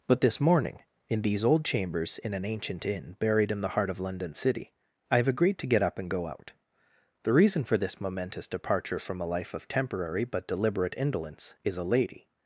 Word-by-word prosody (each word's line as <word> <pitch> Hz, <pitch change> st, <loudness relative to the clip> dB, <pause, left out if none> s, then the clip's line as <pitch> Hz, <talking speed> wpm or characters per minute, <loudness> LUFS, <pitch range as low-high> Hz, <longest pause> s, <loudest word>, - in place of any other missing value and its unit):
But 125 Hz, 0 st, +5 dB
this 125 Hz, -4 st, +4 dB
morning, 160 Hz, 0 st, +4 dB, 0.3 s
in 110 Hz, -1 st, 0 dB
these 105 Hz, 0 st, 0 dB
old 155 Hz, +6 st, +5 dB
Chambers 85 Hz, -, -1 dB
in 110 Hz, -, -5 dB
an 95 Hz, 0 st, -3 dB
ancient 105 Hz, -4 st, -4 dB
Inn 95 Hz, -3 st, -4 dB
buried 110 Hz, -1 st, +3 dB
in 105 Hz, -1 st, -3 dB
the 95 Hz, -, -1 dB
heart 105 Hz, -1 st, 0 dB
of 95 Hz, -, -5 dB
London 95 Hz, -3 st, -5 dB
City, -, -, -1 dB, 0.4 s
I -, -, +6 dB
have 120 Hz, -, +3 dB
agreed 175 Hz, +9 st, +3 dB
to -, -, -4 dB
get 110 Hz, -5 st, +5 dB
up -, -, -1 dB
and 95 Hz, -2 st, -6 dB
go 90 Hz, -2 st, -2 dB
out. 75 Hz, -, -12 dB, 0.7 s
The 110 Hz, -, +2 dB
reason 180 Hz, +1 st, +7 dB
for 110 Hz, -1 st, +2 dB
this 95 Hz, -1 st, -4 dB
momentous 95 Hz, -2 st, -5 dB
departure -, -, -2 dB
from 90 Hz, -1 st, -6 dB
a -, -, -2 dB
life 85 Hz, +1 st, -4 dB
of -, -, -8 dB
temporary 120 Hz, -9 st, -1 dB
but 120 Hz, -, -4 dB
deliberate 100 Hz, -2 st, 0 dB
indolence 130 Hz, -, -3 dB
is 90 Hz, -, -1 dB
a 90 Hz, -, -3 dB
lady. 120 Hz, +8 st, 0 dB
105 Hz, 210 wpm, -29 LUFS, 90-120 Hz, 0.7 s, reason